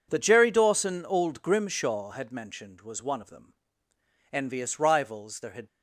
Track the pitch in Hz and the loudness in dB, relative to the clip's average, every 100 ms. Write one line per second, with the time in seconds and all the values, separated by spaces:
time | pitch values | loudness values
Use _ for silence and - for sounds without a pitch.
0 | _ 156 175 226 233 220 220 202 196 180 | _ -2 6 6 6 6 4 2 -2 -6
1 | 165 185 175 131 165 208 202 - 135 104 | -2 0 0 -4 0 0 0 -2 -2 -2
2 | 101 131 120 123 107 - 101 92 107 107 | -6 -10 -10 -10 -12 -16 -18 -18 -14 -8
3 | 123 131 101 69 57 _ _ _ _ _ | -6 -6 -10 -20 -20 _ _ _ _ _
4 | _ _ _ 147 135 127 123 - 156 156 | _ _ _ -6 -6 -6 -8 0 4 4
5 | 113 107 107 - 117 110 107 _ | 0 -10 -14 -14 -12 -14 -18 _